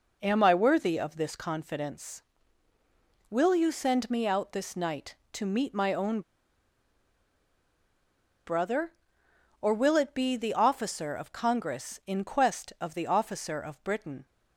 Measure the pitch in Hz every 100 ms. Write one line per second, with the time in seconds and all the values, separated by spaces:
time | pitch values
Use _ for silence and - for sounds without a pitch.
0 | _ _ 202 208 202 180 233 320 190 165
1 | 143 156 151 - - 160 - 147 147 -
2 | - - _ _ _ _ _ _ _ _
3 | _ _ _ 220 349 359 330 - 269 254
4 | 226 233 220 190 - 196 - 185 170 147
5 | - - _ - 196 208 277 202 196 175
6 | 202 226 - _ _ _ _ _ _ _
7 | _ _ _ _ _ _ _ _ _ _
8 | _ _ _ _ - 165 185 262 330 _
9 | _ _ _ _ _ _ 208 214 269 311
10 | 285 - 254 247 220 185 226 269 214 -
11 | 151 139 151 - 233 240 160 127 - -
12 | - 190 196 - 254 - - - 170 170
13 | 139 190 220 202 - 151 143 147 - 208
14 | 160 135 139 _ _